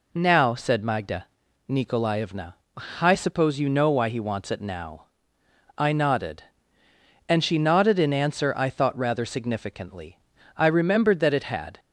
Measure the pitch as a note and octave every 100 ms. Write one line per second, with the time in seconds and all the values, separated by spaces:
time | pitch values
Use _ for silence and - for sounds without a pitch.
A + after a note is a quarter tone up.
0 | _ E3+ F3 E3+ B2 A#2+ - A#2 A2+ G#2+
1 | G2+ F2+ - _ _ _ - C3+ B2 A#2+
2 | A2+ G#2+ G#2+ F#2+ F2 - _ - - -
3 | E3+ F#3+ F3+ - D#3 C#3 C#3+ C#3 D3+ C#3
4 | A2+ A#2+ G#2 G2 - A2 G2+ F2+ E2 D2+
5 | _ _ _ _ _ _ _ - D3 D3+
6 | D3 A#2+ F2 D#2 - _ _ _ _ _
7 | _ _ - E3+ - D#3+ D#3 F3 G3+ F#3
8 | D3 C#3 D3 - C#3+ - C3+ - C3 -
9 | B2 A#2+ A#2 C3 A#2 A2 G#2 - F2+ F#2
10 | D#2+ _ _ _ - - D#3+ E3 E3+ G#3
11 | A3 F3+ D#3 C#3 - G#2 D#2+ - _